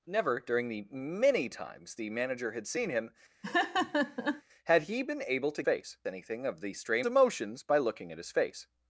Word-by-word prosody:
Never, 180 Hz, -, +1 dB
during 120 Hz, -1 st, 0 dB
the 105 Hz, -3 st, -7 dB
many 175 Hz, -, +2 dB
times 85 Hz, -, -12 dB
the 110 Hz, -2 st, -6 dB
manager 125 Hz, +1 st, -2 dB
had 115 Hz, -3 st, -7 dB
seen 245 Hz, -, -1 dB
him, -, -, -2 dB, 1.5 s
had 165 Hz, -1 st, +7 dB
he 220 Hz, +11 st, -2 dB
been 290 Hz, +1 st, -4 dB
able 135 Hz, +3 st, +1 dB
to -, -, -4 dB
face -, -, -1 dB
anything 110 Hz, +7 st, -7 dB
of -, -, -3 dB
the 100 Hz, -1 st, -6 dB
stray -, -, 0 dB
emotions 240 Hz, -, +4 dB
by 145 Hz, -, +5 dB
looking 110 Hz, -, -2 dB
at 80 Hz, -, -12 dB
his 85 Hz, -, -10 dB
face. -, -, -1 dB
130 Hz, 175 wpm, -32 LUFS, 110-185 Hz, 1.5 s, had